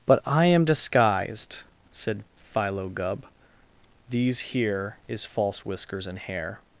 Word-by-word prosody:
"But 135 - +7
I 160 +4 +4
am 170 -1 +6
disguised," 120 -9 +3 0.3
said - - -4 0.3
Philo 100 -3 -2
Gubb. 95 - -6 0.8
"These 125 0 +1
here 105 -5 -2
is 110 - -3
false 100 -3 -3
whiskers 95 0 -4
and 90 +1 -10
hair." - - -8
110 Hz, 125 wpm, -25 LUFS, 95-130 Hz, 0.8 s, But